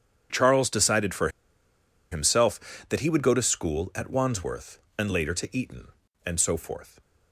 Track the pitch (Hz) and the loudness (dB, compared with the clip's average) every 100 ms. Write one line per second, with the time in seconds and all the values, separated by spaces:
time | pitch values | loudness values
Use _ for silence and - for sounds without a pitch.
0 | _ _ _ - 127 135 127 110 - 110 | _ _ _ 4 6 6 2 2 2 2
1 | 101 - 76 - _ _ _ _ _ _ | 0 -2 -4 -4 _ _ _ _ _ _
2 | _ 80 73 117 117 - - - - 104 | _ -2 2 4 4 0 -16 -18 -6 -4
3 | 143 156 135 120 120 - 85 76 92 - | 0 2 4 2 2 -2 -2 -2 -4 -8
4 | - 131 131 107 71 60 - - _ - | -4 -2 -2 -2 -6 -8 -12 -20 _ -6
5 | 104 90 76 87 - 131 - 62 - _ | -2 0 -2 -4 -4 -6 -6 -12 -18 _
6 | _ _ 87 85 - 80 - - - - | _ _ -6 0 2 0 -4 -10 -10 -20
7 | _ _ _ | _ _ _